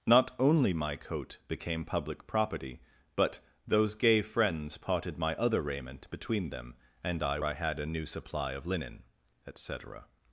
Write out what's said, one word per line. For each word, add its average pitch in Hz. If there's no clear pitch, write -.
Not 123
only 135
my 76
coat 71
became 80
public 76
property, 82
but -
those 107
gay 110
friends 85
parted 85
my 80
other 110
raiment 69
between 92
them, 62
and 85
I 73
I 76
had 78
a 76
new 80
supply 73
of 67
linen, 67
et -
cetera. 53